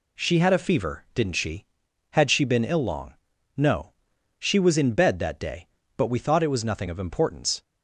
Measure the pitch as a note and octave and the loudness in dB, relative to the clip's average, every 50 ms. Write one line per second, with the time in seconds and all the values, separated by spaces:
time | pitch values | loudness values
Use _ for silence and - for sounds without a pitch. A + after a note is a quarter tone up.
0 | _ _ _ - - - F3 E3 E3+ F#3 F#3+ F3 - - F#3 B2 F2+ D#2 C#2+ - | _ _ _ -8 -2 0 2 4 4 4 2 2 2 0 0 0 0 -4 -8 -8
1 | _ _ _ - A2+ F#2 E2 - - D#2+ D#2+ - _ _ _ _ _ _ _ _ | _ _ _ -2 -2 0 -2 -4 -4 -6 -8 -10 _ _ _ _ _ _ _ _
2 | _ _ - D#3+ D3 A#2+ - - D3 A#2 B2+ A#2 A2+ - E3+ E3+ C3 G2 D#2 C#2 | _ _ 2 2 4 4 2 0 2 2 2 0 0 0 -2 -2 -2 -2 -4 -6
3 | C2+ C#2 - _ _ _ _ _ _ _ _ C#3 C#3+ D3 A#2 - - _ _ _ | -8 -12 -18 _ _ _ _ _ _ _ _ 0 0 2 0 0 -4 _ _ _
4 | _ _ _ _ _ _ _ _ - - - G3+ F3+ F3+ D3+ D#3+ C#3+ B2 G#2+ G#2 | _ _ _ _ _ _ _ _ -4 0 2 4 4 4 4 4 2 2 4 4
5 | F3+ D#3+ G2 E2+ F#2 D#2+ D#2 _ - D#2 B1 - - _ _ _ _ _ _ - | 2 2 2 0 -4 -6 -6 _ -8 -8 -8 -10 -16 _ _ _ _ _ _ -2
6 | A2+ A2 B2 A#2 - D3 D3+ E3+ E3 D3+ C#3 A#2+ A2 A2+ G2+ - G2+ F2 E2+ F#2+ | -2 0 0 -4 0 0 2 2 2 0 -2 -2 -2 -4 -4 -4 -4 -6 -6 -6
7 | F#2 F2 - - D#3+ - - C2+ B1 - - - _ _ _ _ | -6 -6 -2 -2 -2 -2 -2 -6 -6 -6 -6 -6 _ _ _ _